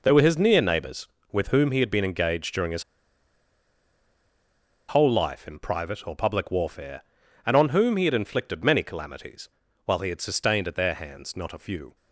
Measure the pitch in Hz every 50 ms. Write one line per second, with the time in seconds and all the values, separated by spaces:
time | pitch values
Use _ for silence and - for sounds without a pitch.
0 | - 131 143 147 143 165 165 156 196 226 220 175 113 90 82 82 73 67 65 -
1 | - _ _ _ _ _ - 101 95 - - 135 147 143 131 135 127 107 104 104
2 | 98 95 87 - 85 82 85 85 85 - - 95 87 85 82 82 - _ _ _
3 | _ _ _ _ _ _ _ _ _ _ _ _ _ _ _ _ _ _ _ _
4 | _ _ _ _ _ _ _ _ _ _ _ _ _ _ _ _ _ - - 147
5 | 151 135 120 101 82 73 65 - - - 78 73 - - 85 82 85 85 104 -
6 | - 85 78 - - 107 101 98 - - 92 90 85 78 - 78 73 69 69 69
7 | _ _ _ _ _ _ _ _ _ 117 120 139 156 143 135 185 226 247 226 190
8 | 185 160 131 110 101 - - 131 - - 92 80 92 135 156 110 - - 95 80
9 | 76 73 69 - - 64 - - - _ _ _ _ _ _ _ _ - 95 87
10 | 98 92 87 - - - 92 - - 113 107 104 90 87 - - 92 90 80 -
11 | 80 73 69 - - - - 95 87 78 - 80 - - 98 80 71 60 _ _
12 | _ _